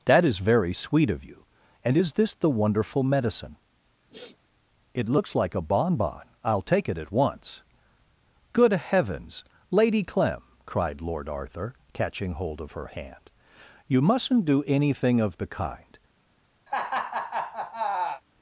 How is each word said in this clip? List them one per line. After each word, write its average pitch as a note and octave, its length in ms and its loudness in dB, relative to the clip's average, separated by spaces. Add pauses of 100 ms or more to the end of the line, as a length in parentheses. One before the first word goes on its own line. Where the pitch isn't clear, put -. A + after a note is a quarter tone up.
That D#3+ 200 6
is A2 140 2
very G2 340 2
sweet D3 360 2
of C#2+ 140 -4
you. - 220 -20 (380)
And B2+ 140 2
is F3 160 2
this G#3+ 200 2
the - 160 0
wonderful G#2+ 540 2
medicine? A#2+ 540 -2 (1400)
It A2+ 160 -2
looks F3+ 260 0
like G2+ 200 0
a F#2+ 60 0
bonbon. G#2 640 0 (160)
I'll G#2+ 180 2
take G3 280 0
it F2+ 80 -2
at D#2 140 -10
once.' - 520 -2 (880)
'Good A#3 200 6
heavens! G#2+ 720 -2 (280)
Lady G#3+ 320 4
Clem,' A#2 380 0 (240)
cried D#2 360 -2
Lord D#2+ 280 -4
Arthur, D2 460 -8 (180)
catching F#2 400 -4
hold D#2+ 280 -6
of D2+ 100 -12
her D2 160 -10
hand, - 440 -14 (560)
'you C3 140 4
mustn't A#3 440 2
do C#3+ 180 2
anything C#3 560 2
of A2 180 0
the G2+ 100 -6
kind. - 520 -8 (2500)